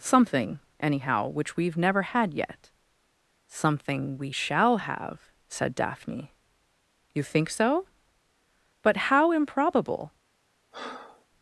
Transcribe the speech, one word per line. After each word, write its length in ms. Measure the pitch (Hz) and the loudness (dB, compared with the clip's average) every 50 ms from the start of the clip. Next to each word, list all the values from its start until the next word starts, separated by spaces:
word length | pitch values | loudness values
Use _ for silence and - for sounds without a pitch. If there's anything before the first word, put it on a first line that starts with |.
| - | 2
Something, 560 | - - 262 240 - - 131 113 - - - _ _ _ _ | 6 6 6 6 6 2 -2 -2 -2 -8 -12 _ _ _ _
anyhow, 480 | 147 151 143 135 123 139 123 104 107 | 0 0 0 0 0 0 0 0 0
which 300 | 131 151 147 151 - - | -2 -4 -4 -6 -4 -2
we've 200 | - 175 175 160 | -2 -2 -2 0
never 260 | 175 175 185 196 202 | 2 0 2 2 2
had 300 | 185 - - 247 226 185 | -2 0 0 0 0 0
yet.' 380 | 143 - - - - _ - _ _ _ _ _ _ _ _ _ _ _ _ _ _ _ _ _ | -2 -4 -6 -6 -8 _ -20 _ _ _ _ _ _ _ _ _ _ _ _ _ _ _ _ _
'Something 680 | - - - 156 147 139 - - 139 135 139 139 135 | -8 0 0 0 0 0 -4 -6 -4 -4 -4 -6 -6
we 140 | 131 139 139 | -8 -8 -8
shall 500 | 135 - - - 147 156 208 240 247 196 | -6 -6 -4 0 2 4 4 4 2 0
have,' 520 | 147 139 - - - - - - _ _ _ _ _ _ | -2 -6 -8 -8 -8 -10 -12 -14 _ _ _ _ _ _
said 260 | - - - 135 131 | -6 -4 -4 -4 -2
Daphne. 580 | - - - 139 - - - - 123 151 - _ _ _ _ _ _ _ _ _ _ _ _ _ _ _ _ _ | -2 -4 -4 -4 -8 -10 -10 -10 -10 -10 -14 _ _ _ _ _ _ _ _ _ _ _ _ _ _ _ _ _
'You 80 | 156 | -6
think 260 | 139 - - 156 160 - | -6 0 0 0 0 0
so? 400 | - - 220 240 294 349 381 _ _ _ _ _ _ _ _ _ _ _ _ _ _ _ _ _ _ _ | 0 0 2 2 2 0 -2 _ _ _ _ _ _ _ _ _ _ _ _ _ _ _ _ _ _ _
But 140 | - 214 202 202 - - | 2 2 2 2 0 4
how 240 | 269 277 311 339 | 4 6 6 4
improbable! 800 | 339 311 294 - - 269 285 349 - 254 156 - - - - 160 _ _ _ _ _ _ _ _ _ _ _ _ - - - - - - - - - _ _ _ _ _ | 4 2 0 0 0 0 0 2 2 2 0 0 -4 -6 -6 -12 _ _ _ _ _ _ _ _ _ _ _ _ -16 -14 -14 -14 -14 -14 -18 -20 -20 _ _ _ _ _